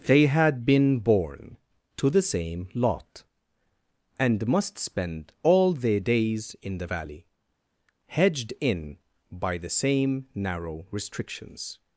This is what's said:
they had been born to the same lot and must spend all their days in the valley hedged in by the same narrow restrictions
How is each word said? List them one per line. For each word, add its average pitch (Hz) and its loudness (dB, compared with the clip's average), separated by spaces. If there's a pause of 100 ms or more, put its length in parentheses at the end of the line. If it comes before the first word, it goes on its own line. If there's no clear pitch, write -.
they 147 6
had 143 2
been 139 4
born 95 0 (400)
to 135 2
the 160 4
same 85 -6
lot 120 -2 (920)
and 113 2
must 180 0
spend 82 -6 (100)
all 185 4
their 117 0
days 110 -2
in 98 -8
the 87 -6
valley 82 -8 (840)
hedged 147 0
in 85 -2 (320)
by 90 -4
the 85 -10
same 135 0
narrow 85 -6
restrictions - -10 (200)